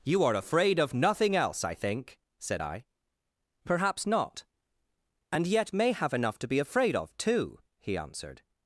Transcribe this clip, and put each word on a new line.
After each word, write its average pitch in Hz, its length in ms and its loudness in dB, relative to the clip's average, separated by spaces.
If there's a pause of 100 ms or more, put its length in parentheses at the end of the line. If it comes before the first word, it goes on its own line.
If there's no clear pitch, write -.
'You 180 200 2
are 123 100 4
afraid 170 460 2
of 147 140 0
nothing 196 420 2
else, 120 280 0
I 85 100 -4
think,' 107 460 -6 (200)
said 87 240 -4
I. 78 240 -6 (800)
'Perhaps 185 420 0
not, 202 380 -2 (880)
and 165 140 0
yet 208 260 0
may 226 200 2
have 156 200 -2
enough 120 280 0
to - 60 -4
be 135 120 0
afraid 214 360 0
of 82 220 -4
too,' 147 440 -2 (180)
he 98 180 -4
answered. 76 460 -10 (240)